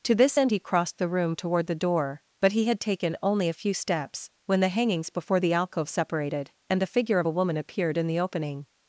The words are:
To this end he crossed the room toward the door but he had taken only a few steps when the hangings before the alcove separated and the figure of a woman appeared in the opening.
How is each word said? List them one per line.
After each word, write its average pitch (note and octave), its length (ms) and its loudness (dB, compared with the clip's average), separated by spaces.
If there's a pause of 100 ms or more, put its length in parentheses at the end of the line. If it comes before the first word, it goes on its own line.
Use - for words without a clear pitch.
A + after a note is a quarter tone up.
To A#3 120 4
this C4+ 240 4
end C4 140 4
he G3+ 100 2
crossed - 380 -2
the F3 100 0
room E3+ 280 0
toward E3+ 320 0
the E3+ 80 -2
door D#3 460 -2 (180)
but G3 120 4
he A3 140 2
had A#3 140 0
taken F3+ 440 -2
only G3 260 2
a E3 40 -2
few G3+ 200 -4
steps - 560 -4 (160)
when F#3+ 140 2
the F#3+ 100 4
hangings F#3+ 400 0
before F#3 300 -2
the E3+ 140 2
alcove E3+ 360 -2
separated D3 640 -4 (180)
and F3+ 120 -4
the F#3+ 40 0
figure A3 340 0
of E3 80 0
a E3 60 2
woman F3 260 0
appeared D#3+ 400 -2
in E3 100 0
the E3 120 -2
opening. D3+ 460 -4 (240)